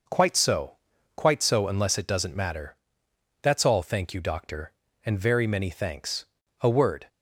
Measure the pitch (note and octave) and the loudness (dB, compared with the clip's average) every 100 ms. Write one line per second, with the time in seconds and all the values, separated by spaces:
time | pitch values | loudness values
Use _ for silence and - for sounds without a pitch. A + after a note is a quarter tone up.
0 | _ - F3+ - - F2+ C#2 _ _ _ | _ 2 2 4 2 0 -2 _ _ _
1 | _ - D#3+ D3+ - A2+ G2 G2 G#2 - | _ 0 2 2 2 2 0 0 0 -2
2 | F2+ G2 F#2 D#2 F#2 D#2+ D2 _ _ _ | -2 -2 -2 -4 -4 -6 -10 _ _ _
3 | _ _ _ _ C#3+ C#3+ C#3 G#2 - G#2 | _ _ _ _ 0 2 2 2 0 -4
4 | F2+ F#2+ F2 E2 - D2+ D#2 _ _ _ | -4 -6 -4 -6 -8 -10 -10 _ _ _
5 | - G2+ A2 A#2+ A2 G2+ F#2+ - F#2+ C#2+ | -4 0 2 2 2 0 -4 -4 -6 -6
6 | - - - _ _ _ B2 B2 B2 D2 | -8 -10 -10 _ _ _ 2 4 2 0
7 | - _ | -12 _